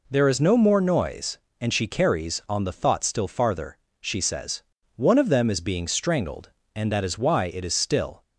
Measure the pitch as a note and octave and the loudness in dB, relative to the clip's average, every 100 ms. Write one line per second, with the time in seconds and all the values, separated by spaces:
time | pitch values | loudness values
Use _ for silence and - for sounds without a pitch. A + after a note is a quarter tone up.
0 | _ C#3 C#3 B2+ D#3 A#3+ G#3 G3+ F3+ E3 | _ 2 2 4 4 6 6 4 4 2
1 | D2+ - - - _ _ A#2 - G#2+ - | 0 -4 -10 -10 _ _ -4 -2 -2 0
2 | F3+ F2 E2 - - G#2 F#2+ - D3 G2+ | 2 2 -2 -8 -4 -4 -2 0 0 0
3 | - - F#2+ - A#2+ E2+ C#2 - _ _ | -2 -2 -4 0 0 0 -8 -14 _ _
4 | - G2 - D2 - - _ _ _ - | -8 -4 -4 -4 -8 -10 _ _ _ 0
5 | C#3 B3+ B3+ C3 A#2 F#2 F2+ F2+ E2+ - | 4 4 4 2 2 0 -2 -4 -4 -4
6 | - D#3+ D#2+ C2+ - _ _ A2 A2 G#2 | -2 -2 -2 -8 -16 _ _ -6 -2 -2
7 | F#2 F#2 C3+ D#3 F2+ F#2 F2 - - C#3 | -2 -2 0 0 -2 -4 -4 -4 0 -2
8 | C#2+ - _ | -2 -10 _